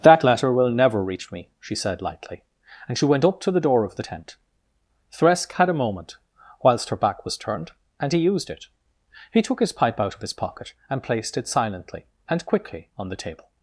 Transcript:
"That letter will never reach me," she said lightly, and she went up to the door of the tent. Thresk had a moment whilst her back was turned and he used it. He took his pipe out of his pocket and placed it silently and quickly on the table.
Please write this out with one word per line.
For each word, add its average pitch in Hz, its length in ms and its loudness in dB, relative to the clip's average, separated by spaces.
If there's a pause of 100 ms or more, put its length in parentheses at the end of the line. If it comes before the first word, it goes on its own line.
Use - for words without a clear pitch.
"That 160 200 10
letter 127 280 2
will 123 200 2
never 117 320 2
reach 92 280 -8
me," 87 280 -16
she - 160 -10
said 95 260 -6
lightly, - 420 -10 (460)
and 123 80 -4
she - 80 0
went 143 200 4
up 185 160 4
to 196 100 0
the 180 100 2
door 131 220 4
of 98 120 -6
the - 80 -8
tent. - 360 -12 (760)
Thresk 175 400 2
had 180 160 2
a 160 120 -2
moment 95 360 -6 (460)
whilst 120 260 2
her 110 80 -4
back - 280 -2
was 113 120 -6
turned 143 360 -8 (280)
and 143 120 -2
he 170 60 2
used 180 300 0
it. - 180 -14 (680)
He 226 80 4
took 254 180 -4
his 214 140 0
pipe 117 260 0
out 101 160 -2
of - 60 -18
his - 120 -10
pocket - 400 -10 (160)
and 135 140 -6
placed 113 340 -4
it 127 120 -6
silently 104 580 -4 (220)
and 170 160 -2
quickly - 520 -4
on 92 120 -8
the 92 80 -8
table. - 340 -14 (120)